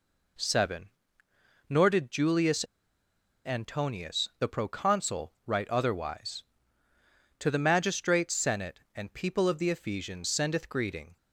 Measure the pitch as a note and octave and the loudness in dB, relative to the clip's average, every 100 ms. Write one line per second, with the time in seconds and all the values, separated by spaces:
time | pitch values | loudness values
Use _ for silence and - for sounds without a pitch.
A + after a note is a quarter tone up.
0 | _ _ _ - - B2 F#2+ E2+ G2 _ | _ _ _ -6 0 2 2 -2 -12 _
1 | _ _ _ _ _ _ _ C#3 G3 F#3+ | _ _ _ _ _ _ _ 4 4 4
2 | C3 - D3+ E3 D#3+ D3+ - _ _ _ | 0 0 2 4 2 2 -4 _ _ _
3 | _ _ _ _ - B2 A2+ D3+ D3 G#2 | _ _ _ _ -6 -6 -4 -2 -2 -4
4 | E2 - - _ A#2+ - G#2 - G3 G3+ | -6 -4 -6 _ -2 0 -4 0 0 2
5 | - F#2 D#2 _ - G#2 G#2 A#2 B2+ F#2 | 0 -4 -6 _ -2 -2 2 0 2 0
6 | D#2 D#2+ - - _ _ _ _ _ _ | -4 -6 -10 -12 _ _ _ _ _ _
7 | _ _ _ _ D#3 C#3+ D3 F3+ F#3 - | _ _ _ _ -2 2 2 2 2 -2
8 | - F3 E3+ - C#3 G#2 F2+ - _ - | 2 2 2 -2 0 -2 -4 -10 _ -12
9 | G2+ - F3+ G3+ F#3 D3+ F3 E3+ - G2+ | -12 -6 -2 2 2 2 -2 -2 -4 -4
10 | F#2 F2+ F2 - D3+ D#3+ - C3+ A2 E2 | -6 -8 -4 0 0 -2 -2 -2 -2 -6
11 | D2+ - _ | -12 -20 _